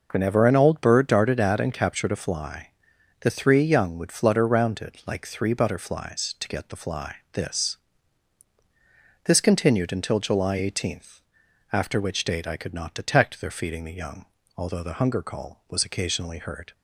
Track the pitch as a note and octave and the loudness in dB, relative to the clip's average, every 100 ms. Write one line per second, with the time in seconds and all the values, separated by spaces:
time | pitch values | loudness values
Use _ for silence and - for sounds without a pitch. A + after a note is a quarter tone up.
0 | _ G2 F#2+ G#2+ A#2 C3+ C#3+ D#3+ A#2+ A#2+ | _ 0 2 6 6 8 6 4 4 6
1 | C#3 G#2+ A2 B2 G2 G#2+ B2 - F#2+ - | 6 4 4 2 2 2 -2 0 -2 0
2 | F#2+ G2+ - E2 D2 D2+ - _ _ _ | -4 -4 -4 -6 -6 -12 -16 _ _ _
3 | _ _ A#2+ - C#3+ C3+ D#3 D3 F#2 E2 | _ _ -2 2 4 4 4 2 0 -6
4 | E2+ - A2+ A2 A2+ A#2 A#2 G#2+ - - | -10 2 2 4 2 2 2 -2 -10 -12
5 | - B2 - - A2 A#2+ A2+ F2+ - E2 | -10 -10 -10 -4 -2 0 0 0 -6 -8
6 | D#2+ - - - - D2+ - - - D#2 | -8 -8 -8 -8 -8 -8 -10 -12 -8 -8
7 | C#2 - _ - D2+ - - - _ _ | -10 -14 _ -6 -4 -4 -6 -6 _ _
8 | _ _ _ _ _ _ _ _ _ _ | _ _ _ _ _ _ _ _ _ _
9 | _ _ - E3+ - G3 D#3 G#2+ E2+ F#2+ | _ _ 2 4 4 6 4 4 0 -4
10 | - G#2+ - G2+ F#2+ G2 G2 - F#2+ D2+ | 0 -2 2 0 0 0 -2 -4 -6 -8
11 | - - _ _ _ _ _ G2+ - A2 | -16 -20 _ _ _ _ _ -2 0 -2
12 | G2 - - E2+ E2 D#2+ F#2 E2+ E2 - | -2 -4 -4 -4 -6 -8 -8 -8 -8 -8
13 | - C#3+ - - - - F2 D#2+ D#2+ F2 | 2 4 4 -2 -10 -6 -6 -6 -10 -10
14 | D#2 - - _ _ - F2 F2+ E2+ E2 | -12 -12 -20 _ _ -8 -6 -6 -8 -2
15 | B2+ A#2 - - C#2 - _ F2+ - - | 0 0 -6 -12 -12 -16 _ -6 -4 -4
16 | F2+ - E2+ E2 - D2+ - _ | -4 -4 -6 -10 -10 -12 -14 _